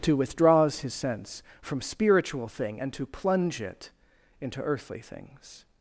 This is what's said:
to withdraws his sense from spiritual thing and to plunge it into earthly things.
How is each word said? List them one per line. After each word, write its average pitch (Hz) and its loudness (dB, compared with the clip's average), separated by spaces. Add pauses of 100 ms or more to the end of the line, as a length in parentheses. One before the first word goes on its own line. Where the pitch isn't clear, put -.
to 156 4
withdraws 156 4
his 127 -8
sense 107 -8 (200)
from 135 -6
spiritual 175 2
thing 107 -6
and 135 -6
to 139 -6
plunge 180 0
it 92 -10 (500)
into 135 -8
earthly 127 -6
things. - -18 (160)